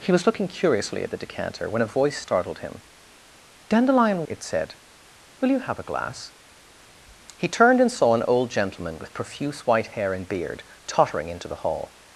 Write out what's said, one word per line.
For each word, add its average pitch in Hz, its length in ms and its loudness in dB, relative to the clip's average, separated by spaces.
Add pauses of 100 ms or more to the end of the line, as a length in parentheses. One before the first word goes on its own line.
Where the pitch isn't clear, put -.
He - 100 0
was 180 140 4
looking 220 220 2
curiously 104 560 0
at 92 80 -6
the 98 60 -6
decanter 90 520 -8
when 110 140 0
a - 20 4
voice 135 320 0
startled 90 420 -2
him. - 220 -12 (880)
"Dandelion!" 226 580 4
it - 160 -8
said. 80 320 -4 (640)
"Will 254 100 2
you 269 80 2
have - 220 -6
a - 40 -12
glass?" - 480 -6 (1040)
He 269 120 -4
turned 247 320 6
and 240 100 6
saw 120 240 4
an 117 140 2
old 123 240 2
gentleman 90 480 -4
with - 140 -16
profuse - 520 -8
white 113 220 2
hair 98 260 -4
and 92 140 -8
beard 90 340 -6 (240)
tottering 85 420 0
into 87 200 -10
the 78 80 -8
hall. - 400 -6 (200)